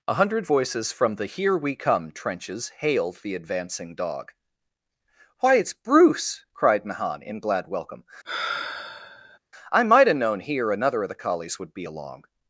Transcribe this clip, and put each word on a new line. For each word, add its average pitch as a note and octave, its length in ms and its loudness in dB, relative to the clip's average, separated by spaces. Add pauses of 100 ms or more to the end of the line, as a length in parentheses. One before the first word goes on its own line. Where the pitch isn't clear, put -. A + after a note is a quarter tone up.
A - 80 0
hundred G3+ 320 0
voices B2+ 480 0
from A2 240 0
the G#2 100 -4
Here F#3+ 320 0
We C#3+ 180 -4
Come F2 380 0
trenches G2 560 -8
hailed G#2 540 -2
the G2+ 120 -6
advancing F2+ 600 -6
dog. D#2 380 -6 (1080)
"Why, C4 160 6
it's G3+ 160 0
Bruce!" - 800 4
cried G#2+ 320 4
Mahan F#2 380 -6
in G#2+ 180 -10
glad F#2+ 260 -2
welcome. D#2+ 380 -8 (1700)
"I A#3 120 4
might A#3+ 240 8
'have' E3+ 80 4
known A2 240 0
here B2 320 -2
another A2+ 320 0
of F#2 60 -4
the F#2+ 60 -8
collies E2+ 440 -4
would F2 140 -12
be F2+ 120 -10
along. D2 420 -12 (240)